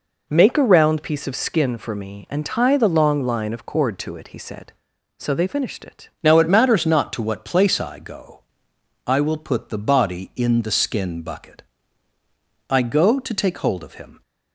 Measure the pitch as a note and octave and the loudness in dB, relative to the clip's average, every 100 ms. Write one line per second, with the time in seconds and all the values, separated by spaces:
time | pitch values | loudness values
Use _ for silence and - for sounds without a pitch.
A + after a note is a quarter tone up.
0 | _ _ _ D#3 G#3 - B3+ F3 D#3 D#3 | _ _ _ 4 4 4 4 6 4 0
1 | - D3 - B2+ - D#3+ C3+ A#2 - G#2 | -4 -6 -6 -8 -4 -2 0 -2 -6 -6
2 | G2 G2+ - D3 D3+ - B3 C#4 A3 D#3+ | -8 -12 -8 -6 -4 -2 0 2 2 4
3 | D3+ D3 B2 A#2 G#2+ A#2 - E3 C3 G2 | 2 2 0 -2 -2 -6 -4 -2 0 -2
4 | - E2+ - - - - - _ _ _ | -10 -10 -12 -14 -12 -14 -16 _ _ _
5 | _ _ - C#3+ F#3 C#4+ C4+ - - - | _ _ -4 -2 0 -2 -4 -8 -16 -18
6 | - _ D#3 D#3+ D#3+ G3+ B3+ G#3+ D#3+ D#3 | -20 _ 4 4 6 4 4 2 4 2
7 | - - G#2+ G#2 - F3 G3+ - D2+ D2 | 0 -4 -4 -4 -2 0 0 0 -6 -10
8 | E2 C#2 C2 - _ _ _ _ _ _ | -14 -16 -16 -20 _ _ _ _ _ _
9 | - C3+ D3 D#3 - A#2 - G#2+ G#2+ C#3 | -2 0 0 -2 -2 -4 -2 -4 2 4
10 | G2 F2+ F#2+ - A#2+ A#2 G#2+ - - G#2+ | 2 -2 -8 -2 2 2 0 -2 -2 -2
11 | F#2 E2 E2 D2+ - - _ _ _ _ | -2 -4 -8 -10 -14 -20 _ _ _ _
12 | _ _ _ _ _ _ _ C3+ A#2+ C#3+ | _ _ _ _ _ _ _ 0 2 2
13 | F#3 C4+ - G3 G3 - B2 F#2 - - | 2 2 -4 -2 -4 -2 -2 -2 -8 -16
14 | C2+ - _ _ _ | -18 -18 _ _ _